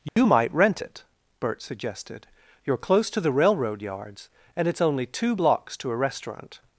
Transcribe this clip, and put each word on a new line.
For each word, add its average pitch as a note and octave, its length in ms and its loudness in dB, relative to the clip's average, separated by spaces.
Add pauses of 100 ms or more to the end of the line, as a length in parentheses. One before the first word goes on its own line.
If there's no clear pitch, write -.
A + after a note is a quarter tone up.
"You B3 220 2
might A#2+ 300 4
rent F3+ 280 2
it," - 260 -14 (340)
Bert B2 240 -4
suggested. - 640 -10 (360)
"You're C3+ 140 0
close G3+ 320 2
to - 120 -2
the D#3+ 100 2
railroad C3 500 2
yards, G2+ 480 -10 (260)
and F3 120 -2
it's E3+ 140 -2
only C#3 260 2
two A#3 280 -2
blocks E3 440 0
to C3 140 -6
a A#2 40 -2
restaurant." - 640 -6 (200)